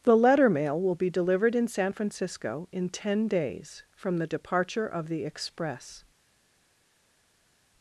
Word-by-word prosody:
The 230 -3 +8
letter 260 +3 +8
mail 150 -2 0
will 185 -2 +1
be 185 +2 -1
delivered 185 +6 +3
in 240 -1 +2
San 195 -3 -1
Francisco 190 -6 -5
in 180 -1 -4
ten 210 +3 -1
days 215 - -4
from 185 -4 -3
the 165 - -1
departure 180 +7 -2
of 170 -4 -7
the 165 -3 -4
Express. 150 - -8
185 Hz, 140 wpm, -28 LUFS, 170-220 Hz, -, The